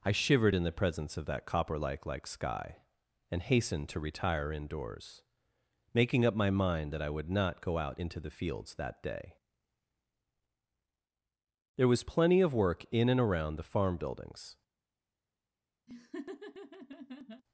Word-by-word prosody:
I 100 Hz, -, +2 dB
shivered 110 Hz, -1 st, +5 dB
in 90 Hz, -2 st, +2 dB
the 85 Hz, -, -1 dB
presence 80 Hz, -4 st, -2 dB
of -, -, -6 dB
that -, -, -5 dB
copper 80 Hz, -, -1 dB
like 70 Hz, -2 st, -5 dB
like -, -, -7 dB
sky, -, -, -7 dB, 0.5 s
and 85 Hz, +1 st, -3 dB
hastened 95 Hz, -, +1 dB
to -, -, -5 dB
retire 75 Hz, 0 st, -2 dB
indoors, 75 Hz, -1 st, -9 dB, 0.7 s
making 120 Hz, +1 st, +5 dB
up 115 Hz, -, +4 dB
my 105 Hz, -2 st, +2 dB
mind 85 Hz, -6 st, 0 dB
that 80 Hz, -, -4 dB
I 75 Hz, -, -3 dB
would 75 Hz, +2 st, -6 dB
not 95 Hz, -2 st, 0 dB
go 85 Hz, -3 st, -2 dB
out 70 Hz, -2 st, -4 dB
into 85 Hz, -2 st, -6 dB
the -, -, -10 dB
fields -, -, -7 dB
that -, -, -8 dB
day. -, -, -9 dB, 2.4 s
There 130 Hz, -2 st, +5 dB
was 120 Hz, -1 st, +4 dB
plenty 175 Hz, +3 st, +5 dB
of 180 Hz, -7 st, +4 dB
work 95 Hz, -7 st, +1 dB
in 115 Hz, +1 st, +4 dB
and 125 Hz, 0 st, +5 dB
around 80 Hz, -9 st, +1 dB
the 85 Hz, -, -9 dB
farm 95 Hz, +1 st, 0 dB
buildings. -, -, -10 dB
90 Hz, 145 wpm, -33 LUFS, 80-115 Hz, 2.4 s, shivered